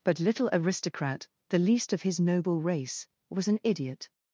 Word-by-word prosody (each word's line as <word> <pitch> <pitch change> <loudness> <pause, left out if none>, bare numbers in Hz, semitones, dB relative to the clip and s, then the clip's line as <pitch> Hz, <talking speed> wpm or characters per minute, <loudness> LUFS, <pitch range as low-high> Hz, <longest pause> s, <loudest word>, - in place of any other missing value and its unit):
But 175 -4 +2
little 225 +7 +2
aristocrat, 170 -6 -1 0.2
the 180 - +3
least 225 +6 +3
of 190 -3 -1
his 185 -2 0
noble 175 -1 +2
race, 155 -7 -3 0.2
was 190 +1 -2
an 210 +1 +3
idiot. 140 - -2
180 Hz, 165 wpm, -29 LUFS, 165-195 Hz, 0.2 s, the